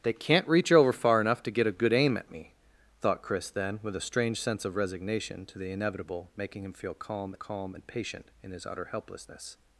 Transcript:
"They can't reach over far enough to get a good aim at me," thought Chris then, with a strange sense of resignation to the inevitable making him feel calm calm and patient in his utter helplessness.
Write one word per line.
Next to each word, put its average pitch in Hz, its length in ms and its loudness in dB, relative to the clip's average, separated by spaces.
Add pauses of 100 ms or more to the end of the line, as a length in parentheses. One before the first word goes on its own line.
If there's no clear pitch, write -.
"They 117 100 0
can't - 340 4
reach 165 240 4
over 147 200 10
far 113 300 4
enough 110 220 2
to 120 80 -4
get 110 160 4
a 107 40 2
good 113 220 2
aim 131 240 4
at - 140 -10
me," 80 240 -16 (440)
thought 98 220 0
Chris - 280 -4
then, 101 340 -4
with 104 120 -6
a 92 60 -4
strange 113 380 -2
sense 110 260 -4
of 92 100 -6
resignation 95 720 -4
to - 120 -16
the 92 120 -8
inevitable 92 640 -6
making 101 280 -8
him 92 100 -10
feel 92 200 -8
calm 98 400 -8
calm 95 400 -8
and - 120 -16
patient - 460 -10 (100)
in 95 100 -12
his 90 140 -12
utter 92 200 -8
helplessness. - 720 -12 (220)